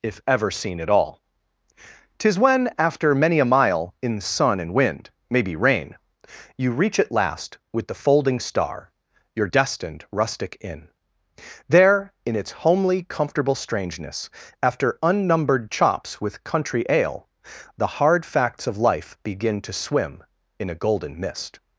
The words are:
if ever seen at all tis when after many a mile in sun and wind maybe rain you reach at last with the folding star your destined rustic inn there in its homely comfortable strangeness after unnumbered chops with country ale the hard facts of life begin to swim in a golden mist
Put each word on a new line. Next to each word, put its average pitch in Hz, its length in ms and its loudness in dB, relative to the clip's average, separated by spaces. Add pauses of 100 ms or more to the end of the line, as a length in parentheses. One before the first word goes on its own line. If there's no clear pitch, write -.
if 107 220 -8
ever 113 240 2
seen 92 300 -6
at 82 100 -6
all 92 320 2 (960)
tis 202 220 2
when 254 400 2
after 160 340 2
many 156 240 4
a 123 140 4
mile 98 500 2
in 117 180 -2
sun 107 400 0
and 85 140 -6
wind 104 380 0 (180)
maybe 104 260 0
rain 98 400 0 (640)
you 127 140 -2
reach 180 280 0
at - 120 0
last 95 480 -2 (120)
with 113 160 -4
the - 60 -10
folding 139 460 2
star - 520 -4 (440)
your 107 120 0
destined 90 680 -2
rustic 104 500 -4
inn 78 260 -12 (800)
there 196 460 4 (120)
in 113 120 -2
its - 220 -8
homely 185 440 2
comfortable 143 520 -2
strangeness 85 760 -8 (340)
after 127 400 0
unnumbered 165 680 0
chops - 520 0
with - 240 -6
country 147 420 -4
ale 104 400 -2 (480)
the - 200 -4
hard 165 300 2
facts - 420 -2
of 101 100 -4
life 101 440 0
begin 104 400 -4
to 104 120 -12
swim 90 500 -4 (360)
in 95 100 -6
a 82 100 -10
golden 82 400 -4
mist - 400 -10 (180)